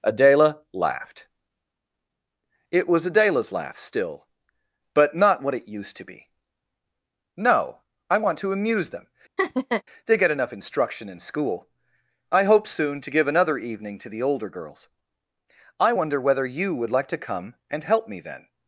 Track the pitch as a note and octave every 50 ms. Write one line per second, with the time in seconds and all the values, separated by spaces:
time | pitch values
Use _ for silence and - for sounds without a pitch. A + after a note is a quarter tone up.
0 | - A2 A2 A2 C3+ C#3 C#3 D3 D#3 D3+ D3+ - _ _ - F#2 E2+ D2 B1+ B1+
1 | - - - - - _ _ _ _ _ _ _ _ _ _ _ _ _ _ _
2 | _ _ _ _ _ _ _ _ _ _ _ _ _ _ E3+ F3+ F3 E3+ F3 E3
3 | D#3+ F3+ D#3+ G#3+ G#3+ G#3 E3 B2+ G#2+ - G2 F2 D2+ C2+ - - - - - A#2+
4 | F#2+ E2 D2 - _ _ _ _ _ _ _ _ _ _ _ _ _ _ _ D3
5 | D3 D3 D#3 E3 G3+ G#3 F3 - C#3 C#3 C3 A#2 - G#2+ G#2+ G#2 G2 - - -
6 | - - - - _ _ _ _ _ _ _ _ _ _ _ _ _ _ _ _
7 | _ _ _ _ _ _ _ E3+ G#3 B3+ G3+ A2+ D#2 B1+ - _ _ _ _ _
8 | _ _ F3+ G#3+ G#3+ G3 D#3+ G#3 G3 F#3+ G3 G3 G#3 A3+ A#3 G#3 E3 - - -
9 | - _ _ _ _ _ _ - F#4 D4+ _ B3+ C4 _ A#3+ G#3 _ _ - -
10 | _ - A3+ G3 F#3 E3 D3+ C#3+ B2+ A2+ A#2 G2+ - - - D3 B2 - - -
11 | A2+ G2 F#2 F2 - - - D3+ D3+ A#2+ F#2 E2+ _ _ _ _ _ _ _ _
12 | _ _ _ _ _ _ - F#3+ G3 G3 G#3+ G#3 G#3 - - - D#3 C#3+ C#3+ C#3+
13 | B2+ - C3 D#3 D3+ C#3 D3 E3+ F#3 D#3+ D3 A#2 G#2 A#2+ A2+ G#2 G#2 G#2 G2+ G2
14 | - A2+ G2+ A2 B2 C#3 C#3+ A#2+ A2 F#2+ - F2+ D#2+ D2+ - - - _ _ _
15 | _ _ _ _ _ _ _ _ _ _ _ _ _ - _ _ F3 A3+ A#3+ F#3+
16 | D#3+ D#3 C#3+ C#3 B2+ C#3 C3+ C3+ C3 B2+ B2+ D3 G3 G3 E3 B2 A#2 G#2+ A#2+ B2+
17 | C3+ - E3+ D3 - - G#2 F2+ F#2 A2 - _ _ _ C#3+ D#3 D3+ E3+ A3 A3+
18 | A3 - - F2+ D2 E2 C#2 C2 _ _ _ _ _